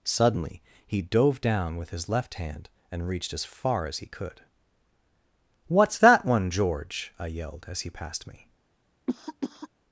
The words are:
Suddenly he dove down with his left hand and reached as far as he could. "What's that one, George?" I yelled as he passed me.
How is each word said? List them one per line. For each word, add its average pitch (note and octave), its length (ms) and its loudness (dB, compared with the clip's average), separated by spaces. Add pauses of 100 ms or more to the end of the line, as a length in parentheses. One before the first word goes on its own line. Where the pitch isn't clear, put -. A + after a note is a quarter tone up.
Suddenly G#2+ 600 0 (220)
he G2+ 160 -2
dove B2+ 400 2
down F#2 360 0
with E2+ 140 -8
his E2+ 180 -8
left A#2+ 260 -2
hand D#2 340 -8 (220)
and F2 160 -4
reached F2+ 260 -4
as E2+ 120 -4
far A2 400 -4
as D2 140 -8
he - 60 -10
could. - 360 -12 (1300)
"What's G3 320 4
that A#3 280 8
one, G#2+ 240 2
George?" F2 680 -2
I F2 80 -6
yelled E2 400 -10
as - 140 -8
he E2+ 100 -10
passed - 360 -12
me. - 220 -20 (1400)